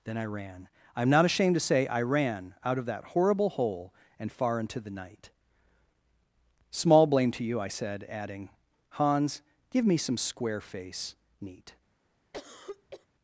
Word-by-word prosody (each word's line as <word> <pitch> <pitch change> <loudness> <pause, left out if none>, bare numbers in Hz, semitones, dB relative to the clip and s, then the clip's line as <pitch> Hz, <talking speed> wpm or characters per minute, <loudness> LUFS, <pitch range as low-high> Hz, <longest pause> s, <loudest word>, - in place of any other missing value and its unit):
Then 110 0 -8
I 115 - -4
ran; 100 -3 -11 0.3
I 120 - -2
am 130 - +4
not 155 +3 +8
ashamed 180 +1 +3
to 160 - +1
say 135 -4 +3
I 120 -2 -2
ran 120 -8 -1
out 130 +1 -1
of 130 - -7
that 120 - -6
horrible 200 +2 +2
hole 95 - -4 0.3
and 110 0 -7
far 120 -3 -2
into 110 +3 -6
the 105 -3 -13
night." 95 -2 -14 1.4
"Small 155 -1 +7
blame 135 -5 +3
to 120 - -7
you," 115 0 -3
I 100 - -5
said, 100 +1 -7
adding: 100 -2 -10 0.5
"Hans, 145 0 +1 0.3
give 255 -2 +1
me 180 -6 +4
some 130 -5 -2
square 110 -2 -3
face 90 -1 -9 0.2
neat." 95 -2 -17
120 Hz, 160 wpm, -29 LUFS, 100-145 Hz, 1.4 s, not